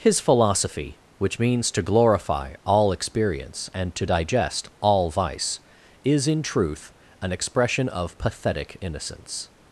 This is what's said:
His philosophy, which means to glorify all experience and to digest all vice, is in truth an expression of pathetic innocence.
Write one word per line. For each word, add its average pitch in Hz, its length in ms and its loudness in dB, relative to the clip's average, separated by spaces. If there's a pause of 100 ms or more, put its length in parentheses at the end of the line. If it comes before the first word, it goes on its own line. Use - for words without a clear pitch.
His 214 180 4
philosophy, 104 800 2 (200)
which 98 180 -2
means 120 360 0
to 101 100 -2
glorify 92 720 2 (100)
all 104 260 4
experience 87 800 -4
and 92 220 -4
to - 140 -4
digest 87 640 0 (100)
all 95 320 2
vice, - 480 -4 (420)
is 139 240 0
in 156 160 0
truth 85 520 -4 (280)
an 92 120 -2
expression 123 560 -2
of - 300 -6
pathetic - 600 -4
innocence. - 680 -10 (220)